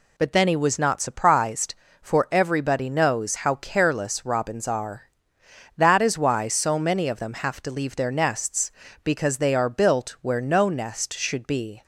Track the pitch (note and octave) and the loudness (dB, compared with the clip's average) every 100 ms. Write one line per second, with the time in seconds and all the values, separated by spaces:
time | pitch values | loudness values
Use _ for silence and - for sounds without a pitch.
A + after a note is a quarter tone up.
0 | _ _ D#3 F#3 F#3 D#3+ D3 C#3 D3 - | _ _ 0 4 4 2 0 2 0 0
1 | - - F3+ D3 A2+ A2+ - - _ _ | -6 2 4 4 2 -4 -8 -10 _ _
2 | - D#3 - F3 F3 E3 C#3+ C3+ C3 C#3+ | 0 2 4 2 2 0 0 -2 -2 2
3 | D#3 A#2+ G#2+ - D3 C3+ - G3+ F3 B2 | 2 2 -4 -2 -2 -2 -2 2 2 0
4 | G2+ - B2+ A#2 A2+ A2+ A#2+ A2 G#2+ G2+ | -6 -6 -2 -2 -2 -6 -4 -4 -4 -10
5 | _ _ _ _ _ - - - E3 F#3+ | _ _ _ _ _ -20 -20 2 4 6
6 | A3 E3 C#3+ A2+ A2 - D#3 D#3 D#3 F#3+ | 2 2 2 2 -2 -2 -2 0 0 -2
7 | D3+ A2+ A2+ A#2 C#3 - - C3 C3+ - | -2 -4 -8 -6 -8 -6 -10 -6 -6 -4
8 | B2 C#3 D3+ A2+ - - - _ - - | -2 2 0 0 -6 -6 -6 _ -20 -8
9 | - D3+ D3 C3 D3 C3 B2 A#2 G3+ C3 | -4 0 -2 0 0 2 0 2 2 2
10 | - - B2+ A#2+ C3 F3 G3+ C#3+ A2+ - | -2 -8 -4 -2 0 2 2 -2 -6 -8
11 | - - - C3 A#2 C#3 A2 G#2 | -10 -6 -6 -6 -4 -4 -4 -12